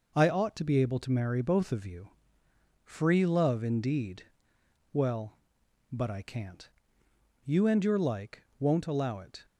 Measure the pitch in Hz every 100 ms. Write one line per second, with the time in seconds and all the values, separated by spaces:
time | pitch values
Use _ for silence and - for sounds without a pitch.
0 | _ 147 160 185 165 - 151 139 127 127
1 | 131 127 120 123 123 190 185 113 98 87
2 | 98 _ _ _ _ _ _ _ _ -
3 | 160 185 180 170 156 117 117 113 120 147
4 | 104 92 - _ _ _ _ _ _ 143
5 | 131 113 107 _ _ _ _ _ _ 120
6 | 117 98 - 120 95 90 - _ _ _
7 | _ _ _ _ - 160 214 220 202 208
8 | 156 104 101 - _ _ 143 165 165 143
9 | 131 101 90 - -